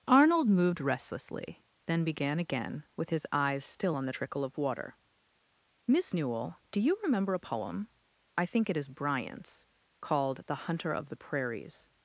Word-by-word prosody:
Arnold 295 +1 +9
moved 180 -4 +5
restlessly; 140 -1 -4 0.2
then 165 0 +2
began 150 -1 0
again, 145 -3 -3
with 165 - -4
his 160 -2 -1
eyes 140 -1 +2
still 175 +2 -2
on 135 -1 -2
the 130 - -2
trickle 140 +1 -3
of 135 0 -5
water: 140 -4 -2 0.9
"Miss 300 - +4
Newell, 125 -9 -2
do 205 - 0
you 325 - +4
remember 200 - +2
a 185 - +1
poem 205 +4 -5 0.5
I 175 - +4
think 225 +3 +1
it 190 - +1
is 145 -2 -2
Bryant's 140 0 -4 0.4
called 135 -3 0
'The 145 - -2
Hunter 165 +2 -3
of 150 - -3
the - - -8
Prairies'? 125 -6 -5
155 Hz, 165 wpm, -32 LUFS, 140-195 Hz, 0.9 s, Arnold